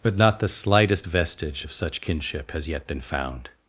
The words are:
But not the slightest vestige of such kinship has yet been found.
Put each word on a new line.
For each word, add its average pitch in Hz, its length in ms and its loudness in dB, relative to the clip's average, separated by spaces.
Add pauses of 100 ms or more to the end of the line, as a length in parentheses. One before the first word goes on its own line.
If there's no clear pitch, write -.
But 101 140 2
not 107 220 6
the 107 80 0
slightest 101 600 4
vestige 82 600 -2
of 80 100 -12
such - 300 -6
kinship 78 500 -4
has 78 160 -6
yet 76 180 -6
been 67 160 -6
found. 65 480 -6 (200)